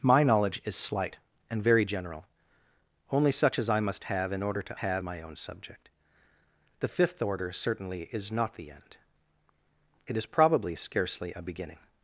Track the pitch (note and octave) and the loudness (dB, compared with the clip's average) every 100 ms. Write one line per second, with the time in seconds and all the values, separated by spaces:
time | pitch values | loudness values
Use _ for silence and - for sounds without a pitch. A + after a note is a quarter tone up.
0 | C3 C3+ D3 G#2+ G2+ - - - - G#2 | 6 6 8 4 4 -2 -6 -6 -4 -2
1 | F#2 - _ _ _ A2 A2 A#2 G2 G2 | -4 -8 _ _ _ 0 4 4 4 -2
2 | F2+ D#2 - _ _ _ _ _ _ _ | -6 -12 -16 _ _ _ _ _ _ _
3 | _ C#3 D3 - C#3+ - A2 G#2+ G#2 F#2+ | _ 2 2 4 2 2 0 2 0 -4
4 | - G2 F#2 F#2+ G2+ G2+ - - G2 F#2+ | -4 -2 -2 -2 -2 -4 -6 -6 -2 -2
5 | F2+ E2+ D#2+ D#2 - F2+ - - _ _ | -4 -8 -10 -10 -12 -12 -16 -20 _ _
6 | _ _ _ _ _ _ _ _ A#2+ - | _ _ _ _ _ _ _ _ -4 2
7 | F3 - G#2 F#2+ F2+ - - A2+ F#2 F#2 | 0 2 -2 -2 -4 -2 -2 -2 -4 -6
8 | E2 A2 G2+ A2 A2+ - D2 D2 _ - | -6 -6 -4 -2 -2 -4 -16 -18 _ -20
9 | _ _ _ _ _ _ _ _ _ _ | _ _ _ _ _ _ _ _ _ _
10 | - A2 - - D#3+ D#3 F2 E2 - G#2 | -6 -6 -2 4 4 4 0 -6 -4 -2
11 | F2+ - F2+ F2+ E2+ E2+ D#2+ - _ _ | -2 -4 -8 -8 -10 -8 -10 -12 _ _